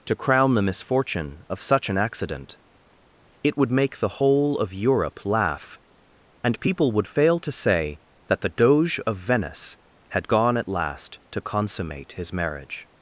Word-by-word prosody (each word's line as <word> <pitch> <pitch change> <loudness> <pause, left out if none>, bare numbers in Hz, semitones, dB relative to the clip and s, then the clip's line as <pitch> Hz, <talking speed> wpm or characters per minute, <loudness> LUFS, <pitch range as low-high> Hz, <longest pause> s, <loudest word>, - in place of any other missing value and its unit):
To - - 0
crown 130 -1 +4
the 105 - +3
misfortune 95 - -2
of 95 +1 -7
such 135 -4 +3
an 95 - -1
accident 100 -9 -4 0.9
it 145 +1 +1
would 135 -3 +2
make 135 +1 +1
the - - -3
whole 140 +1 +3
of 95 -3 -2
Europe 115 +8 0
laugh, - - -1 0.6
and 120 -2 0
people 160 -8 +1
would 105 -1 0
fail 165 +4 +3
to 155 - -4
say 80 - +1 0.3
that - - +1
the - - -1
Doge 150 +8 +4
of 110 -2 -3
Venice 105 +2 -1 0.3
had - - -3
gone 120 +2 +3
at 115 - -3
last 85 -7 -4
to - - -5
consummate 90 -9 -4
his 90 -2 -4
marriage. 80 -6 -6
110 Hz, 160 wpm, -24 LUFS, 90-135 Hz, 0.9 s, crown